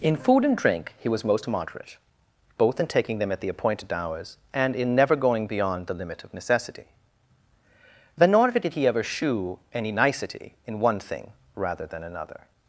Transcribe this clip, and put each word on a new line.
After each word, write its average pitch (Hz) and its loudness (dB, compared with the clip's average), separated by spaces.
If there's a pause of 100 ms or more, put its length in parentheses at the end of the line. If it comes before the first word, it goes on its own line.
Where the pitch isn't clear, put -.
In 156 4
food 254 4
and 277 2
drink 85 -2
he - -4
was 113 0
most 107 2
moderate, 92 -6 (600)
both 120 2
in 127 0
taking 117 0
them 98 0
at 92 -6
the 95 -4
appointed 98 -4
hours 85 -6 (160)
and 131 0
in 123 0
never 139 6
going 120 2
beyond 95 -2
the 98 -6
limit 87 -8
of - -18
necessity; - -2 (1300)
then 175 6
nor 226 6
did 233 -2
he 139 2
ever 113 2
shew 104 -4 (140)
any 110 -4
nicety 110 -2 (100)
in 107 -8
one 107 2
thing - -10 (220)
rather 87 -4
than 82 -12
another. 85 -12 (280)